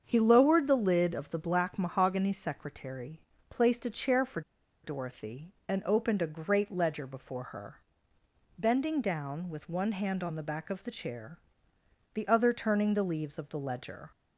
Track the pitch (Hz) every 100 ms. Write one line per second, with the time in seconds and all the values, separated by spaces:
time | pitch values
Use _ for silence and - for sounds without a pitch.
0 | _ 233 220 233 277 330 277 262 196 175
1 | 175 156 151 160 165 180 180 - 180 -
2 | 185 185 190 196 - 143 147 - 131 131
3 | 123 160 _ _ _ - 240 240 240 -
4 | - 254 277 170 151 _ _ _ - 139
5 | 127 - 110 123 170 _ - 196 - 214
6 | 220 208 160 156 160 202 208 180 165 151
7 | 135 135 - 127 123 107 104 - _ _
8 | _ _ _ _ _ - 220 254 311 311
9 | 202 160 143 143 180 151 - 175 208 190
10 | 196 190 175 160 151 151 - 190 - -
11 | 151 120 110 170 _ _ _ _ _ _
12 | _ - 208 226 240 233 220 208 208 208
13 | 190 160 151 - 143 151 139 123 - 90
14 | 160 _ _